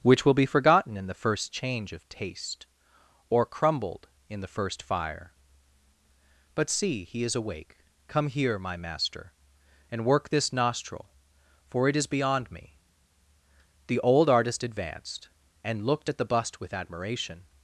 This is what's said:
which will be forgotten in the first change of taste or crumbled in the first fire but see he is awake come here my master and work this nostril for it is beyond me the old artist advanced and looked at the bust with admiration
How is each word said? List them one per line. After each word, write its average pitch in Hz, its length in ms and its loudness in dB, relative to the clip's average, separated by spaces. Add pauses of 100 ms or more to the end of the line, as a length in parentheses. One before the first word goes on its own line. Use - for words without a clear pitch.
which 123 220 8
will 139 80 8
be 131 140 4
forgotten 151 500 4
in 95 100 -8
the 92 60 -8
first - 380 -4
change 120 420 -6
of - 160 -18
taste - 560 -10 (640)
or 117 160 6
crumbled 147 640 -2 (200)
in 107 100 -10
the 95 80 -8
first - 340 -6
fire 82 540 -6 (1200)
but 156 160 0
see 143 320 -2
he 117 200 -6
is 120 120 -2
awake 104 420 -6 (300)
come 151 200 0
here 127 300 0
my 92 200 -6
master 85 560 -8 (580)
and 113 140 -4
work 143 240 2
this 147 220 0
nostril - 600 -4 (560)
for 127 200 2
it 147 80 2
is 147 120 0
beyond 135 440 -2
me - 260 -18 (1080)
the 120 140 0
old 135 280 6
artist 120 360 4
advanced 104 640 -10 (340)
and 107 220 -4
looked 143 240 0
at 151 100 -4
the 120 80 0
bust 117 360 -2
with 95 100 -10
admiration 92 720 -6 (200)